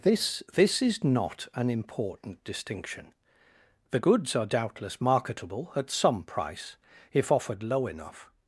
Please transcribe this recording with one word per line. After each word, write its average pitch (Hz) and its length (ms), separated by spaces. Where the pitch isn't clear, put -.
This - 400
this - 300
is 247 220
not 120 500
an 123 160
important 107 760
distinction. - 680
The 127 80
goods 175 360
are 113 120
doubtless 107 560
marketable 123 760
at 139 160
some 117 320
price, - 540
if 143 220
offered 110 300
low 127 220
enough. 78 440